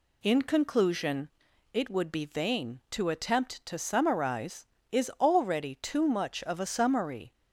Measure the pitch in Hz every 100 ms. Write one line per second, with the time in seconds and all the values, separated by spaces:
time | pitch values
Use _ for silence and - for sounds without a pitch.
0 | _ _ 202 254 269 311 294 247 185 170
1 | 156 139 151 _ _ _ _ 214 269 190
2 | 165 160 147 151 175 240 120 127 _ -
3 | 175 160 - 240 254 - - 165 - 220
4 | 320 196 135 120 143 - - _ _ 247
5 | 254 - 277 359 214 156 143 131 - 285
6 | 311 220 170 - - 170 190 - 240 262
7 | 160 120 82 _ _